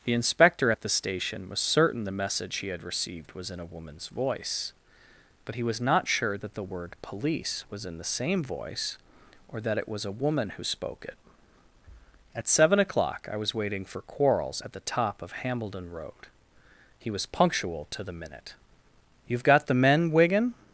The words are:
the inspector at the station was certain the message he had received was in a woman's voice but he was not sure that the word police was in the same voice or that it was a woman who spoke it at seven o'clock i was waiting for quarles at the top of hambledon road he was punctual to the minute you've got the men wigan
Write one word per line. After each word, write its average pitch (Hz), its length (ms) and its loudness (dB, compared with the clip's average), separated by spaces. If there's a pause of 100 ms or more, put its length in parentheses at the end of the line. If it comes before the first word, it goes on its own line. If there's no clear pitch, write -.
the 120 100 0
inspector 123 580 4
at 110 120 2
the - 80 -6
station 95 600 -4
was 101 100 -6
certain 151 460 4
the 98 60 -4
message 98 460 -4
he 101 120 -6
had 87 160 -6
received 87 480 -8
was 92 180 -10
in 90 80 -8
a 87 60 -8
woman's 82 440 -12
voice - 640 -4 (760)
but 117 120 -8
he 120 80 -4
was 113 180 -2
not 143 260 2
sure 101 300 0
that 104 160 -10
the 110 80 -6
word 90 400 -8
police - 720 -4
was 101 120 -8
in 85 140 -8
the 85 60 -10
same 165 400 -2
voice - 560 -6 (520)
or 113 80 -6
that 110 200 0
it - 80 -6
was 104 180 -6
a 101 140 -6
woman 139 360 0
who - 80 -10
spoke - 440 -6
it - 80 -12 (1200)
at 117 120 -6
seven 165 300 6
o'clock 113 540 0
i 107 60 -4
was 107 180 -2
waiting 101 280 -2
for - 180 -10
quarles 101 640 2
at - 80 -12
the - 80 -12
top - 400 -2
of 87 100 -10
hambledon 107 580 -6
road 82 380 -12 (720)
he - 100 -4
was 98 160 -4
punctual 87 680 0
to - 120 -8
the 85 80 -8
minute 78 440 -12 (720)
you've 123 180 -2
got 143 220 8
the 131 80 4
men 143 360 6
wigan 185 440 6 (200)